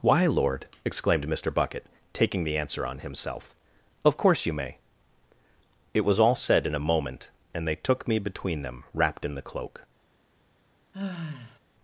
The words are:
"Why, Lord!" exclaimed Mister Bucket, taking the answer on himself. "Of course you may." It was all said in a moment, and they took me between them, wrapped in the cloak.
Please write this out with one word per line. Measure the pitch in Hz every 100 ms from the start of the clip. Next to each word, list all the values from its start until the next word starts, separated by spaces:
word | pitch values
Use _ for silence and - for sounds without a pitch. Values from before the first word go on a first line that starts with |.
"Why, | 110 147
Lord!" | 180 82 67 67 - -
exclaimed | - - 101 82 73
Mister | 78 80
Bucket, | 76 73 - - _ _
taking | - 113 95
the | 78 76
answer | 76 - 64
on | 69
himself. | 71 67 - 60 - _ _ _ _ _
"Of | 151 -
course | 190 170 85
you |
may." | 76 65 - _ _ _ _ _ _ _ _ _ _ _
It | 107
was | 98 98
all | 113
said | 127 - 95
in | 76
a | 73 73
moment, | 82 69 65 - _ _
and | 85 80
they |
took | - - 127 -
me | 110
between | 101 - 98 78
them, | 67 62 -
wrapped | 78 78 -
in | 76
the | 69
cloak. | - 67 62 - - _ _ _ _ _ _ _ _ _ _ 190 196 175 160 127 117 - _ _